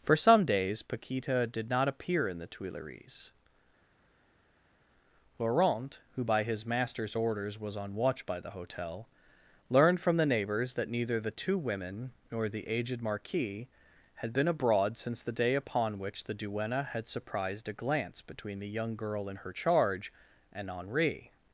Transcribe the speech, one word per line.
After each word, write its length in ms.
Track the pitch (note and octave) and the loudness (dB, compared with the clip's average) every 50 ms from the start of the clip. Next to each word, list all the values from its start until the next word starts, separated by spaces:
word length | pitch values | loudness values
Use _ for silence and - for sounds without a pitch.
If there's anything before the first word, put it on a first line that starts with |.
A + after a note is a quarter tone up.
| - | 6
For 120 | - D3+ | 4 4
some 300 | D#3 - A3+ A#3 A3 F#3 | 6 10 8 8 8 8
days 360 | B2+ G#2 G2 F#2+ F#2+ G#2 A2 | 4 4 2 2 2 0 -4
Paquita 640 | - - - A2+ - - C3 C3 - - C3 B2 A#2+ | -4 -6 -8 -8 -6 -4 -4 -4 -2 0 0 2 0
did 240 | A#2 A#2+ A2+ A2 A#2 | 0 -2 -6 -4 0
not 180 | B2+ B2+ C3+ | 2 2 2
appear 400 | C#3 C3+ _ - - F3+ E3 B2 | 2 0 _ -4 0 0 2 2
in 120 | G2 F2+ E2+ | 0 -2 -4
the 80 | E2+ | -8
Tuileries. 840 | - - - G2 F2+ - D#2+ D#2+ D2+ B1 - - - - - - - _ _ _ _ _ _ _ _ _ _ _ _ _ _ _ _ _ _ _ _ _ _ _ _ _ _ _ _ _ _ _ _ _ _ _ _ _ _ _ _ _ - | -10 -10 -8 -8 -8 -6 -8 -10 -10 -12 -14 -14 -14 -12 -12 -12 -16 _ _ _ _ _ _ _ _ _ _ _ _ _ _ _ _ _ _ _ _ _ _ _ _ _ _ _ _ _ _ _ _ _ _ _ _ _ _ _ _ _ -2
Laurent, 640 | A#2 A2+ A#2+ D3+ F#3 F3 A2+ A2 B2+ C#3+ - - _ _ _ | 0 2 4 4 4 4 2 0 -4 -10 -14 -18 _ _ _
who 80 | - B2 | -4 0
by 200 | A2+ A2 G#2+ G#2+ | 2 2 2 2
his 220 | A2+ A2+ G#2+ G#2+ | 2 -2 -2 -2
master's 500 | A#2 A#2 B2 B2+ A#2+ - - A2+ G#2+ - | -2 0 0 0 -2 -2 -6 -6 -2 -2
orders 440 | A2+ A2+ A2+ A2 G#2 G2+ G#2 G2+ G#2+ | 0 0 0 0 -2 -4 -6 -6 -6
was 160 | G#2+ G#2 G2+ | -8 -6 -6
on 200 | G#2 G2+ G2+ G2+ | -6 -6 -6 -2
watch 300 | G#2+ B2 C3+ B2+ - - | 2 2 2 2 0 -4
by 140 | - F#2 F2+ | -4 -6 -4
the 120 | - F2 | -6 -8
hotel, 560 | G#2 F#2+ F2 - - - F2 E2 E2 G2 A2+ _ _ _ _ - - _ _ - _ _ _ _ | -10 -10 -10 -10 -8 -8 -6 -6 -6 -10 -12 _ _ _ _ -20 -20 _ _ -20 _ _ _ _
learned 300 | B2 C3+ D3+ E3+ F3+ F3 | 6 6 8 6 6 4
from 180 | - F3+ E3 | 2 2 4
the 80 | E3 D#3+ | 4 4
neighbors 500 | D3 B2+ A2 G2+ G#2 G#2 A2 B2 B2+ - | 4 4 2 2 2 0 0 0 -2 -2
that 140 | - G#2+ - | -2 -2 0
neither 300 | A#2 A#2+ A#2+ A2+ A#2+ A2+ | 0 -2 0 0 0 -2
the 120 | G#2+ A2 | -2 -4
two 260 | - - - - G3 | -6 -4 -2 0 0
women 540 | F#3+ D3 A#2+ G2+ G2 F#2 F#2 F#2+ G#2+ B2+ C3 - _ _ _ | 0 0 -2 -2 -2 -4 -6 -6 -8 -8 -10 -12 _ _ _
nor 180 | A2+ A2+ A2 G#2+ | -4 -2 -2 -2
the 180 | G#2 A2 - | -2 -4 -4
aged 360 | - A2 A#2 A#2+ B2 B2+ A#2+ | -2 -2 -2 0 -2 -4 -2
marquis 680 | A#2 G#2+ G#2 G#2 _ - - F3+ C3 G#2 G2 G#2 A#2+ - _ _ _ - - - _ _ _ | -2 -2 -2 -2 _ -2 -2 0 0 0 -4 -6 -10 -12 _ _ _ -20 -20 -20 _ _ _
had 160 | - - A2+ | -8 -6 -2
been 140 | A#2 C3+ D3 | 0 2 2
abroad 500 | E3+ E3+ D3 C3+ A#2 A2 G2 G2 G#2+ A#2 | 2 2 2 4 6 6 6 4 2 0
since 240 | - - A#2+ A#2+ - | -4 -4 -4 -4 -4
the 100 | - - | -4 -4
day 220 | A2 A#2+ A#2 A#2+ C3 | 0 2 2 2 2
upon 440 | C#3+ - - - B2 A#2 A2 G#2 G2 | 0 -2 0 0 0 0 0 -2 -4
which 260 | F#2+ G2+ - - - | -6 -6 -6 -8 -6
the 100 | - G#2+ | -6 -6
duenna 520 | G#2 A2 G2+ G2+ G#2 G#2+ A2 B2 C3+ C#3 - | -4 -4 -4 -2 -2 -2 -2 -2 -4 -4 -4
had 140 | - A#2 A2 | -6 -6 -6
surprised 600 | - - B2 - - - G#2 F#2+ F#2+ G2 G#2+ - | -4 -8 -8 -6 -4 -4 -2 -2 -2 -4 -6 -8
a 60 | - | -8
glance 480 | G#2 - A2+ B2+ D3+ D3 G#2 F2+ - - | -8 -4 -2 -2 0 0 -2 -4 -8 -10
between 380 | - - D#3 - - G#2+ G2+ G2 | -10 -10 -16 -10 -8 -8 -6 -6
the 100 | G#2 G#2 | -6 -4
young 260 | G#2 A2 A2+ A2+ A2 | -4 -4 -2 -2 -4
girl 340 | G#2 A2 G#2+ G#2+ G#2 G2+ G2 | -4 -4 -4 -2 -2 -4 -4
in 80 | F#2+ | -8
her 160 | F#2+ - F#2 | -8 -10 -10
charge 600 | F#2 - - E3 F3 D#3+ B2 G2+ F#2+ F#2 - - _ - - _ _ _ _ _ - | -10 -2 2 4 6 6 6 4 2 -2 -6 -12 _ -18 -20 _ _ _ _ _ -10
and 160 | G#2 G2+ F#2+ | -8 -6 -6
Henri. 640 | F#2 F2+ F2+ G2 A2+ D3+ E3 C#3+ D2+ - - - _ _ _ _ | -6 -8 -8 -2 0 2 2 2 0 -4 -12 -20 _ _ _ _